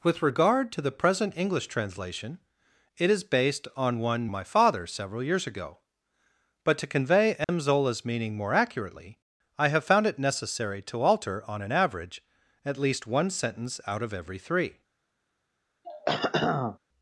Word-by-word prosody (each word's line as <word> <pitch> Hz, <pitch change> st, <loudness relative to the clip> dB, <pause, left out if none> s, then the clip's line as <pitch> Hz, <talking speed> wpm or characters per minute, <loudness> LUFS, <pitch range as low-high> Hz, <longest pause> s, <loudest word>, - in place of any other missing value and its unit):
With 170 Hz, -1 st, +1 dB
regard 215 Hz, -, +4 dB
to -, -, -5 dB
the 140 Hz, -3 st, -1 dB
present 185 Hz, +7 st, +1 dB
English 185 Hz, +1 st, -1 dB
translation, 100 Hz, -, -6 dB, 0.6 s
it 175 Hz, +3 st, +4 dB
is 210 Hz, -3 st, +2 dB
based 140 Hz, -5 st, +1 dB
on 125 Hz, -3 st, 0 dB
one 115 Hz, -1 st, -1 dB
my 100 Hz, -1 st, -6 dB
father 215 Hz, -, +4 dB
several 105 Hz, +7 st, -7 dB
years 180 Hz, +5 st, 0 dB
ago. -, -, -10 dB, 0.8 s
But -, -, +4 dB
to -, -, -5 dB
convey 185 Hz, +10 st, +4 dB
M. 170 Hz, +2 st, -1 dB
Zola's 140 Hz, -6 st, +1 dB
meaning 115 Hz, -2 st, -3 dB
more 100 Hz, -1 st, -3 dB
accurately 85 Hz, +8 st, -1 dB, 0.4 s
I 150 Hz, -1 st, +5 dB
have 160 Hz, +1 st, +2 dB
found 205 Hz, +3 st, +5 dB
it 180 Hz, -10 st, 0 dB
necessary 120 Hz, -7 st, -2 dB
to 120 Hz, +3 st, -7 dB
alter, 145 Hz, -, +2 dB
on 105 Hz, -1 st, -6 dB
an -, -, -7 dB
average, -, -, 0 dB, 0.4 s
at 140 Hz, -1 st, -4 dB
least 135 Hz, -4 st, -1 dB
one 150 Hz, -, +1 dB
sentence 120 Hz, -, -4 dB
out 105 Hz, +4 st, -3 dB
of 110 Hz, -3 st, -7 dB
every 95 Hz, +1 st, -9 dB
three. 175 Hz, -, -2 dB
135 Hz, 150 wpm, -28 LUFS, 110-175 Hz, 0.8 s, I